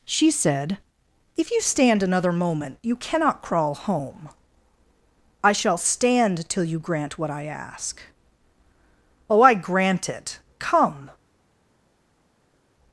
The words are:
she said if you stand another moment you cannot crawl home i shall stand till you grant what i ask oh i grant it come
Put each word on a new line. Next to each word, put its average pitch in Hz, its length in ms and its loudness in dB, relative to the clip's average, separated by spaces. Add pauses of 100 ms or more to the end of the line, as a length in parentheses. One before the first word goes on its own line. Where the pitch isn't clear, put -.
she - 260 2
said 147 480 -2 (580)
if 330 140 -4
you 453 100 0
stand 240 400 2
another 185 300 0
moment 165 500 -4
you 233 140 -2
cannot - 480 -2
crawl 151 320 -2
home 151 560 -6 (1120)
i 202 100 6
shall 196 240 0
stand 226 720 0
till 185 140 -2
you 165 160 -2
grant 156 400 -4
what 156 100 -4
i 147 160 -8
ask - 560 -12 (1300)
oh 214 140 6
i 262 100 8
grant 185 560 0
it - 300 -12 (180)
come 160 540 0 (1800)